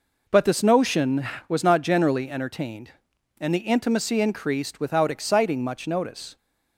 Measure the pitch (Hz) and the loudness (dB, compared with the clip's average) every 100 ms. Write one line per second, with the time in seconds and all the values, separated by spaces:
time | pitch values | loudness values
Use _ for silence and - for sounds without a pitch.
0 | _ _ _ 202 196 175 208 240 254 165 | _ _ _ 4 4 2 4 4 4 0
1 | 131 135 131 - _ 160 180 170 151 175 | 0 -2 -4 -10 _ 0 4 2 2 2
2 | 160 131 131 135 131 - 131 107 120 _ | 2 0 -4 -8 -8 -8 -10 -10 -16 _
3 | _ _ _ _ 151 180 220 240 233 226 | _ _ _ _ -2 -2 0 0 2 -2
4 | - 226 214 196 151 139 143 - 143 160 | 0 0 0 -2 -4 -4 -6 -6 -2 0
5 | 156 143 - 214 214 135 127 123 - 175 | 0 -2 0 2 2 -2 -4 -6 -6 -6
6 | 147 - - - _ _ _ | -6 -12 -18 -20 _ _ _